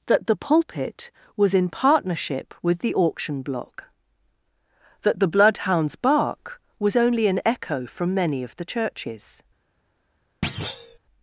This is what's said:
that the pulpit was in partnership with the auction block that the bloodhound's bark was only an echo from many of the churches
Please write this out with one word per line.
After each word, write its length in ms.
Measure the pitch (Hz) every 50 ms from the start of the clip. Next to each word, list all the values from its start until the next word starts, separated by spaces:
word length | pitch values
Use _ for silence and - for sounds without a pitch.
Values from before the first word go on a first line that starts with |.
| _
that 200 | - 233 - -
the 80 | - 214
pulpit 760 | - - - 294 330 330 - - 151 131 - - - - - _ _ - - _
was 160 | - 202 190 190
in 160 | 185 180 180
partnership 840 | - - - 269 311 - - 185 170 - - - 143 - - _ - -
with 160 | - 170 175 175
the 160 | - 233 -
auction 480 | 190 175 165 - - - - 147 135
block 420 | 131 143 131 123 - - _ - - _ _ _ _ _ _ _ _ _ _ _ _ _ _ _ _ _ _ _ _ _ _ _
that 180 | - 208 - 175
the 80 | 196 165
bloodhound's 680 | 160 202 202 214 208 - - 190 185 165 156 147 -
bark 680 | _ - 262 294 277 165 120 - _ _ - - - _ _ _
was 200 | _ 208 208 -
only 300 | 240 233 240 240 226 220
an 120 | 202 185 190 -
echo 420 | 226 247 - - - 160 131 127
from 260 | 120 - - 175 175
many 300 | 190 190 180 160 143 131
of 140 | 127 117 -
the 80 | - -
churches 800 | - - 233 226 - _ - - 120 113 107 - - - - _ _ _ _ _ _ _ _ _ _ _ _ _ _ _ _ _ _ _ _ - - - - - - - - - - - - _ _ _ _